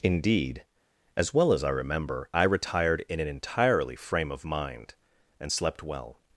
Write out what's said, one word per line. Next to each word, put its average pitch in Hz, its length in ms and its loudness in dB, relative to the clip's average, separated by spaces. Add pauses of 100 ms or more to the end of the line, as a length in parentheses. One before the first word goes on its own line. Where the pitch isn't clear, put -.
Indeed, 85 600 2 (520)
as - 160 0
well 160 180 6
as 69 140 4
I 69 40 2
remember, 67 600 -2
I 85 120 2
retired 85 680 2
in 82 100 -4
an 78 80 -2
entirely 73 680 0
frame 80 360 -2
of 69 140 -10
mind, 69 480 -6 (460)
and 76 120 -8
slept 80 360 -4
well. 67 360 -10 (160)